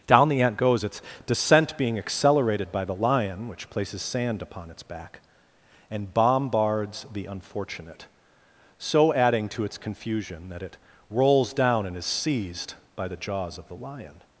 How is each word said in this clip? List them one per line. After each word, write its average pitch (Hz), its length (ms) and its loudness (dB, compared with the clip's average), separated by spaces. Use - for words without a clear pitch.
Down 135 220 8
the 139 120 2
ant 120 160 2
goes, 123 260 4
its - 180 -6
descent 151 520 4
being 117 200 0
accelerated 110 720 2
by 95 140 -2
the 92 100 -4
lion 110 520 0
which - 220 -14
places 101 320 -6
sand 120 400 -4
upon 87 280 -14
its - 140 -18
back, 82 380 -14
and 101 240 -8
bombards 110 1000 2
the 104 140 -6
unfortunate, 92 840 -10
so 156 360 4
adding 120 360 2
to - 140 -4
its 101 140 -6
confusion 101 720 -8
that 87 140 -10
it - 140 -12
rolls 131 440 4
down 123 320 2
and 90 100 -8
is 87 100 -8
seized 101 680 -4
by 95 120 -6
the 90 100 -8
jaws 92 400 -6
of 90 100 -16
the 90 80 -14
lion. 110 480 -14